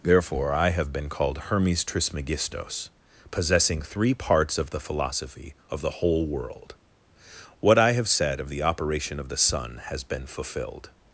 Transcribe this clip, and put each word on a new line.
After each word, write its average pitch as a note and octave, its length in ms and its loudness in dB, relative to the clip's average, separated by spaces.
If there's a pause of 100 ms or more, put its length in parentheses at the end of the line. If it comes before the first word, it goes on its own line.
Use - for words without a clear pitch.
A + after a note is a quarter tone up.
"Therefore D2+ 480 4
I D#2+ 180 4
have D#2+ 220 0
been C#2+ 180 -4
called C#2+ 280 -2
Hermes F#2 460 2
Trismegistos, - 1040 -4 (400)
possessing E2+ 540 2
three A#2 320 0
parts D#2+ 420 2
of D2 140 -2
the D2+ 80 -6
philosophy C#2+ 760 -6 (160)
of C#2+ 120 -6
the - 200 -4
whole E2 260 2
world. - 480 -8 (840)
"What G#2+ 180 8
I A2+ 140 8
have A#2+ 180 0
said C#2 300 2
of C#2 100 -8
the C#2+ 140 -2
operation D#2 560 0
of C#2 100 -8
the C#2 100 -6
sun A#1+ 380 0 (140)
has C2+ 140 -6
been C2+ 220 -6
fulfilled." - 640 -8 (220)